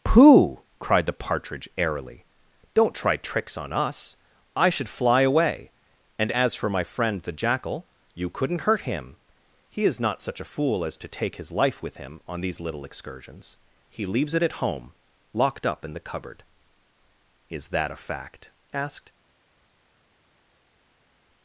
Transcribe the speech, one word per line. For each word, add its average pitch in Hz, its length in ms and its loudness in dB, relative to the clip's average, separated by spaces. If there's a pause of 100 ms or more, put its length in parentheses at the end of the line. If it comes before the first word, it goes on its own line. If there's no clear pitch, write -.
"Pooh!" 202 600 10 (160)
cried 90 260 2
the 80 80 -2
Partridge - 640 -6
airily, 71 480 -4 (480)
"don't 220 220 2
try 82 220 0
tricks - 380 -6
on 71 160 -8
us, 127 440 -4 (400)
I 170 160 4
should 127 180 -4
fly 123 320 4
away, 135 520 0 (440)
and 110 140 -2
as 123 260 0
for 110 140 -2
my 92 160 0
friend, 107 360 -2
the 87 120 -8
Jackal, 120 560 -4 (260)
you 87 160 -4
couldn't 165 300 -4
hurt 214 220 0
him. 71 340 -6 (520)
He - 140 -4
is 143 160 2
not 113 240 -2
such - 160 -6
a 92 80 -8
fool 117 380 0
as 80 140 -6
to - 100 -14
take - 260 -4
his 85 160 -12
life 120 320 -2
with 78 140 -8
him 71 320 -14
on 87 100 -6
these 90 220 -4
little 76 240 -6
excursions; - 720 -14 (320)
he 101 180 -6
leaves 139 280 0
it 165 80 2
at - 200 -2
home, 69 320 -4 (380)
locked 127 340 -2
up 85 180 -4
in 78 100 -10
the - 120 -12
cupboard." 67 380 -12 (1040)
"Is 78 180 -8
that 78 240 -2
a 69 60 -10
fact?" - 560 -12 (200)
asked 143 380 -8 (2250)